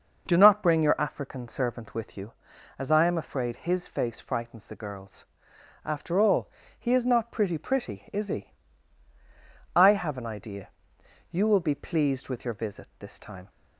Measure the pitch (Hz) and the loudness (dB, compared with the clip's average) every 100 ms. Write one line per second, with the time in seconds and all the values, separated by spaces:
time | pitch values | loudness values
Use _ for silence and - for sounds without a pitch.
0 | _ _ - 175 208 196 180 165 151 - | _ _ -2 6 6 6 2 4 4 2
1 | 147 - 143 131 120 - 123 120 113 117 | -2 -4 -8 -6 -6 -2 -2 -2 -6 -6
2 | 107 - 104 _ _ - - - 135 156 | -6 -10 -10 _ _ -20 -20 -8 2 4
3 | 170 175 - 139 123 117 170 180 - - | 4 0 -4 -4 -4 -4 -2 -2 -2 -2
4 | 120 - - 123 117 110 - 107 104 98 | -2 -4 -4 -4 -4 -12 -12 -8 -8 -8
5 | 98 - - _ _ - - - - 151 | -8 -10 -10 _ _ -20 -20 -12 -6 -6
6 | - 175 214 147 104 - - _ - 254 | -2 2 4 2 0 -20 -20 _ 0 0
7 | 240 240 - - 190 160 - 262 - 98 | 2 0 0 -4 -2 -2 -2 -2 -2 -10
8 | - 202 202 123 - _ _ _ _ _ | -6 -6 -2 -4 -6 _ _ _ _ _
9 | - - - - - - - 170 190 202 | -20 -20 -20 -20 -20 -20 -4 6 6 6
10 | 175 131 117 107 110 98 - _ _ _ | -2 -4 -6 -6 -8 -8 -10 _ _ _
11 | - - _ 170 214 202 156 139 - 165 | -20 -20 _ -2 2 2 2 -4 -2 0
12 | 147 135 - 127 123 107 110 - - _ | 2 0 -4 -6 -6 -4 -6 -6 -12 _
13 | 101 - - 95 92 _ _ | -6 -6 -6 -12 -12 _ _